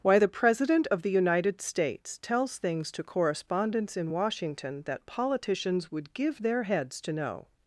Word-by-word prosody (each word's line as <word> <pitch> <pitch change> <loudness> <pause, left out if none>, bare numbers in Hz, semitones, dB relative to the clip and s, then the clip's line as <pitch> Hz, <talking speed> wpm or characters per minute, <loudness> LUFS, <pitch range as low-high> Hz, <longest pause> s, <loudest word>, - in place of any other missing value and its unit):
Why, 195 +1 +8
the 205 -1 +7
president 275 +10 +4
of 200 -4 +1
the 200 - -1
United 185 +1 +3
States - - -2
tells 255 +2 0
things 165 -5 -2
to 165 - -7
correspondents 195 +6 -1
in 165 -2 -3
Washington 155 -8 -3
that 135 -3 -7
politicians 195 -9 -1
would 155 -1 -8
give 280 -4 -2
their 240 +2 +1
heads 165 - -2
to 165 - -5
know! 155 -2 -5
190 Hz, 165 wpm, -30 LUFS, 160-230 Hz, -, Why